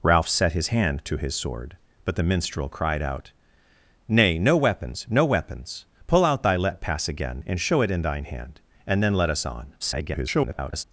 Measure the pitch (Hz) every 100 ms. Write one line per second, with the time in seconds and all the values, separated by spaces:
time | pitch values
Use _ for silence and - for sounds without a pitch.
0 | 82 85 80 - 87 80 78 117 90 69
1 | - 67 69 - 71 58 62 - _ _
2 | - 90 85 92 - - 69 - 80 76
3 | 71 65 - _ _ _ _ _ _ _
4 | - 110 101 82 104 165 135 95 64 64
5 | - 117 156 101 - 60 - - _ _
6 | - 175 170 139 104 92 95 - - 76
7 | - 73 65 65 82 90 - 160 107 90
8 | 80 73 76 62 64 - _ _ - 98
9 | 104 98 85 76 - 60 67 - - -
10 | 76 71 64 156 - - 67 - -